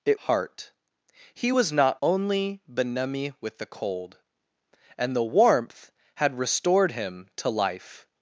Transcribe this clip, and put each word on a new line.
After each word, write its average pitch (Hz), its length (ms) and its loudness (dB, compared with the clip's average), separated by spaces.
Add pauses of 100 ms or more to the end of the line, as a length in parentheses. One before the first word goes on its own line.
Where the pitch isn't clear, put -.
It 143 200 2
heart; - 460 -2 (640)
he 240 180 -2
was 240 220 2
not 139 300 4
only 196 600 0 (100)
benumbed 131 720 -2
with 110 160 -8
the 107 80 -8
cold, 92 520 -8 (800)
and 127 180 -2
the 120 80 2
warmth 139 680 2 (240)
had 139 220 0
restored 180 540 2
him 92 440 -8
to - 140 -4
life. 98 580 -4 (140)